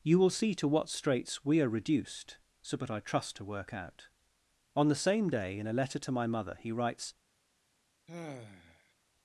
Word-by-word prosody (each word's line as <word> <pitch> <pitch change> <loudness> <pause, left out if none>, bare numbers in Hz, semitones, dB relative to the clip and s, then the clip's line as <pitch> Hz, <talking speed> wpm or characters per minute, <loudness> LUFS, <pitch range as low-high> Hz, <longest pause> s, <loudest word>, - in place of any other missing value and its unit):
You 165 +2 +7
will 185 0 +8
see 210 +2 +1
to 155 - +1
what 155 +2 +2
straits 140 +1 -1
we 155 +3 +5
are 135 - +3
reduced; 110 -3 -2 0.2
so - - -5
but 130 0 -7
I 110 -1 -3
trust - - -2
to - - -12
work 100 -1 -8
out." - - -11 0.7
On 145 +1 +5
the 150 - +5
same 190 +6 +3
day, 105 - -2
in 105 - -6
a 110 - -3
letter 135 +3 0
to 145 -1 -6
my 120 -2 0
mother, 110 -6 -3
he 115 - -7
writes 120 +1 -3
130 Hz, 180 wpm, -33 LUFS, 110-155 Hz, 0.7 s, will